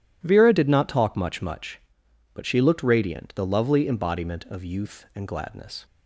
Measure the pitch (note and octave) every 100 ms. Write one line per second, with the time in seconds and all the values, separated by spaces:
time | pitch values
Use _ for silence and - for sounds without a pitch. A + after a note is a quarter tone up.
0 | _ _ E3+ G3+ A#3 F3+ C#3+ C#3+ D3 C#3+
1 | G#2+ - E2+ - F#2 - - - _ _
2 | _ _ _ - - B2 C#3 E3 C3 A#2
3 | G2+ C#2+ - - F#2 G2+ A#2+ D3 D3 A2+
4 | F2 E2+ E2+ E2+ - F#2+ F2+ F#2+ G#2+ -
5 | - G#2 G2+ D#2+ - - - - _ _